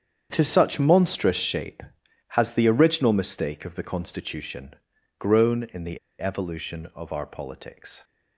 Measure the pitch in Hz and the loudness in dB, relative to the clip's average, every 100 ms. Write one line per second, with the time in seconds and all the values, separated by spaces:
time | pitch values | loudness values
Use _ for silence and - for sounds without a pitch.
0 | _ _ _ - 151 190 160 - 139 185 | _ _ _ 0 4 4 2 2 4 4
1 | 180 - 95 87 - 82 - - - _ | 4 2 2 2 0 -2 -6 -14 -20 _
2 | _ _ _ - 117 - 113 117 160 - | _ _ _ 0 0 2 2 6 4 4
3 | 123 104 90 - 76 76 - 87 - 90 | 2 4 2 0 -2 -6 -10 -10 -6 -6
4 | 87 95 - 78 - 71 67 - _ _ | -6 -8 -8 -10 -10 -12 -14 -20 _ _
5 | _ _ 98 110 117 120 117 90 85 90 | _ _ 2 4 4 0 -6 -8 -8 -10
6 | _ - 95 95 90 82 - 82 82 82 | _ -6 -6 -4 -6 -6 -8 -10 -12 -14
7 | 82 78 73 - 67 67 - - - - | -8 -8 -8 -10 -12 -12 -16 -14 -14 -14
8 | _ _ _ | _ _ _